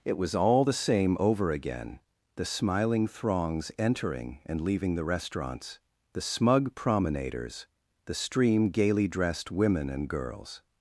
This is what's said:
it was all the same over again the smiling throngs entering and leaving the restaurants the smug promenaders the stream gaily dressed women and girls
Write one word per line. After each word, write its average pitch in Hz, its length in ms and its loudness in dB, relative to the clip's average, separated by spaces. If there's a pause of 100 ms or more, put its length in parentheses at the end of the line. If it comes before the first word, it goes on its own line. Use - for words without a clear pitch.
it 98 140 -2
was 87 160 -2
all 113 320 4
the 135 100 2
same 95 440 2
over 101 340 2
again 62 500 -6 (340)
the 92 100 -4
smiling 110 640 0
throngs 85 720 -2
entering 76 680 -2
and 80 160 -2
leaving 90 320 0
the 85 120 -2
restaurants 76 760 -6 (340)
the - 80 -6
smug 131 540 2
promenaders 69 920 -2 (400)
the 87 80 -8
stream 110 560 2
gaily 104 380 4
dressed 87 440 -2
women 87 380 2
and 67 180 -4
girls 62 540 -8 (200)